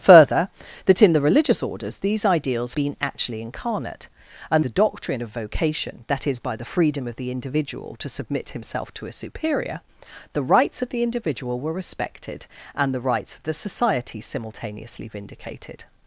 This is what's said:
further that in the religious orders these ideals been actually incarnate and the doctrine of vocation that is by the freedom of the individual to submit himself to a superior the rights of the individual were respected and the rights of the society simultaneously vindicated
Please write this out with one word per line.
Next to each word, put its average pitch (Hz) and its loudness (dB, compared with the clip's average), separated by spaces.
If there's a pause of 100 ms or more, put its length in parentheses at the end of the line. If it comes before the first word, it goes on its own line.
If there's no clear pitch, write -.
further 165 10 (380)
that 190 8
in 180 6
the 151 4
religious 202 4
orders 104 -6
these 208 0
ideals 131 0
been 143 -2
actually 117 -6
incarnate 127 -8 (420)
and 156 4
the 143 2
doctrine 147 0
of 110 -8
vocation 123 -4
that 135 -2
is 131 0
by 120 -6
the 113 -12
freedom 147 0
of 117 -8
the 123 -6
individual 127 -4
to - -6
submit - -4
himself - -6
to - -10
a 90 -8
superior - -4 (540)
the 143 0
rights 190 2
of 247 -4
the 240 -2
individual 139 -2
were 156 -4
respected - -6 (300)
and 135 0
the 127 -2
rights 117 -2
of - -20
the 156 -2
society 165 0
simultaneously 110 -4
vindicated - -12 (200)